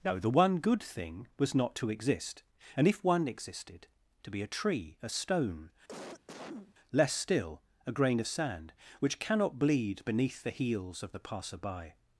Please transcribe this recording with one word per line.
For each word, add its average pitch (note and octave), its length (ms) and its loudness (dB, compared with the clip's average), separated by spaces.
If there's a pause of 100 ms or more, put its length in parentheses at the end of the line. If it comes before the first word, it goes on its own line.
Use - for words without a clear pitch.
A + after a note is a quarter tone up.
No, F#2+ 160 0
the A2 120 2
one F3+ 280 6
good A3 220 4
thing F2 460 -10 (100)
was C#3 160 2
not B2 220 4
to A2 160 -2
exist, A2 520 -2 (340)
and C#3 100 6
if G#3 160 2
one F3 240 4
existed, - 600 -10 (340)
to - 80 -12
be G2+ 120 -2
a G#2 40 -4
tree, G#2+ 560 -4
a A#2 60 -8
stone, F#2+ 600 -2 (1200)
less C#3 200 4
still, F2+ 500 -2 (240)
a B2+ 60 -4
grain B2+ 280 4
of A2 80 -2
sand, F#2+ 440 -4 (280)
which C#3 200 0
cannot G#3 380 0
bleed B2 460 2
beneath A#2+ 400 0
the A#2+ 60 -2
heels G#2 520 -2
of F#2+ 100 -10
the F#2 80 -10
passer - 380 -10
by. F2 360 -8 (260)